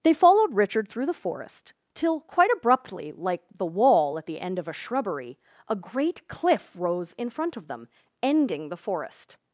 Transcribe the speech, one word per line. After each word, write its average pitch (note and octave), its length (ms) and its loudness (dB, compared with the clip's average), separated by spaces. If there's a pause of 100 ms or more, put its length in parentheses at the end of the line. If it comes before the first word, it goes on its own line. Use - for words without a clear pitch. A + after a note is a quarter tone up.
They D#4+ 100 6
followed F#4 420 6
Richard G#3 340 0
through B3 160 -6
the D#4+ 80 -2
forest - 600 -10 (200)
till D#4+ 260 0
quite F#4 320 2
abruptly, A#3 640 0
like F3+ 260 -4 (140)
the F#3 100 -2
wall E3 540 4
at - 80 -12
the D#3 120 -8
end F3+ 200 -6
of D3+ 80 -8
a D#3 60 -10
shrubbery, D#3+ 640 -6 (300)
a A3 60 -2
great C4 540 -6
cliff - 480 -2
rose F3 380 -4
in A#3+ 160 -8
front D#4 280 -6
of D#3 140 -14
them, A#2 180 -12 (340)
ending B3 460 0
the E3 100 -8
forest. - 600 -8 (160)